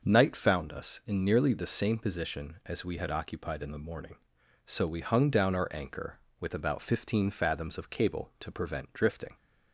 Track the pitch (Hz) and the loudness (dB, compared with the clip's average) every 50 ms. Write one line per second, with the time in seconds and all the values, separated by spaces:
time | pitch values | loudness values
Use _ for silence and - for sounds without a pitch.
0 | - 98 104 113 139 - - - - 107 95 90 80 76 - - - - - - | 4 6 8 8 8 6 2 2 4 4 4 4 0 -4 -10 -8 -6 -6 -8 -8
1 | _ - 101 98 95 98 107 123 143 139 110 101 92 - - - 101 104 113 110 | _ -2 -2 0 4 4 4 6 4 4 2 0 0 0 0 2 2 2 0 0
2 | - 107 85 85 82 - - 76 71 71 80 - _ - 87 - - 90 87 87 | -2 -4 -2 -2 -4 -4 -6 -8 -8 -10 -12 -14 _ -6 -6 -4 -4 -4 -4 -4
3 | 90 82 78 78 78 - - 76 - 85 78 73 73 71 73 76 76 82 85 78 | -4 -2 -2 -4 -4 -6 -10 -8 -6 -6 -6 -4 -6 -8 -8 -8 -8 -8 -8 -8
4 | - - - _ _ _ _ _ _ _ _ _ _ - - - 98 80 82 82 | -10 -12 -16 _ _ _ _ _ _ _ _ _ _ -4 0 0 2 0 0 -4
5 | - - 117 120 143 151 131 107 95 95 92 92 87 - - 76 69 - - - | -2 2 4 4 4 6 4 4 4 4 2 0 0 -2 -4 -8 -8 -8 -8 -8
6 | - - - _ _ _ _ _ - 80 - 78 73 78 73 - - - 120 - | -8 -8 -12 _ _ _ _ _ -6 -4 -4 -2 -2 -2 -2 -2 -2 -2 -2 -2
7 | - - - 104 98 98 - - 87 82 78 73 82 80 - - 82 - - - | -2 -2 0 2 2 2 0 0 0 0 0 0 -4 -6 -6 -8 -10 -10 -2 0
8 | 117 98 71 - - - _ _ - 85 - - 87 80 73 69 64 _ _ - | 0 0 0 -2 -8 -10 _ _ -14 -12 -6 -6 -6 -4 -4 -8 -8 _ _ 2
9 | 110 107 - - - - - _ _ _ _ _ _ _ | 2 2 2 -2 -12 -14 -14 _ _ _ _ _ _ _